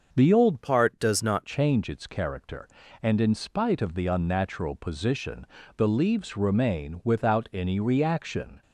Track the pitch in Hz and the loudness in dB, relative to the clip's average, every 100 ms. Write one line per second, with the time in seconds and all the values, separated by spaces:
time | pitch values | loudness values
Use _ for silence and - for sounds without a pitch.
0 | _ - 143 214 240 139 - 127 117 _ | _ 4 6 6 4 2 0 4 4 _
1 | 113 104 110 101 - - 147 127 90 76 | 0 0 0 -2 -2 0 2 2 -2 -10
2 | - - 80 67 - - - - - - | -10 -6 -6 -6 -12 -14 -16 -20 -20 -6
3 | 113 107 110 107 - 196 233 180 98 87 | -2 2 2 0 -4 -4 0 0 -2 -2
4 | 90 90 85 92 92 - 80 71 - 76 | 0 0 0 0 -2 -4 -6 -6 -8 -4
5 | 107 135 - 62 - - - - 110 110 | -4 -4 -8 -12 -16 -20 -20 -2 0 2
6 | 190 226 - 104 101 101 127 85 73 85 | 0 -2 -4 -2 2 2 0 -2 -6 -6
7 | 117 113 117 110 113 98 90 98 110 131 | -2 0 2 0 -2 -4 -2 0 0 0
8 | 156 165 - 95 - - _ | 0 -2 -6 -8 -10 -18 _